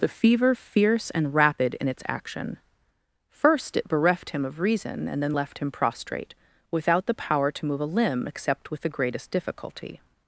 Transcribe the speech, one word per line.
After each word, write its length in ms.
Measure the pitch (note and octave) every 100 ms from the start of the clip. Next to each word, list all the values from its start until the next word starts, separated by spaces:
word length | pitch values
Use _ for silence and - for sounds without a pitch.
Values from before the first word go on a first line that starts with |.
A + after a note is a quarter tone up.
The 60 | D#3+
fever 480 | - A3+ A#3 B3+
fierce 560 | B3+ - G#3 G#3 A3+ -
and 200 | - D3
rapid 440 | D3+ D3+ - B2+
in 120 | - C3+
its 140 | C3 -
action. 500 | B2+ - - - - _ _ _ _ _ _ _
First 480 | _ D4 D#4 - -
it 100 | -
bereft 440 | D3+ E3 F3 -
him 140 | C#3+
of 140 | C3+ D3+
reason 480 | G3 A3+ - - D#3
and 140 | C#3+
then 140 | C#3+
left 260 | D3 C#3+ -
him 140 | C#3+
prostrate, 640 | - B2 - - - - - _ _ _
without 360 | E3 D#3 E3+ -
the 80 |
power 360 | A3+ - D3 C#3
to 140 | -
move 160 | D3+ C#3+
a 40 |
limb 400 | D3+ F#3+ G#3+ B2+
except 460 | - - - C#3 -
with 120 | D3+
the 60 | D#3+
greatest 400 | D3 B2 A#2+ -
difficulty. 720 | F3+ - - - - - - _ _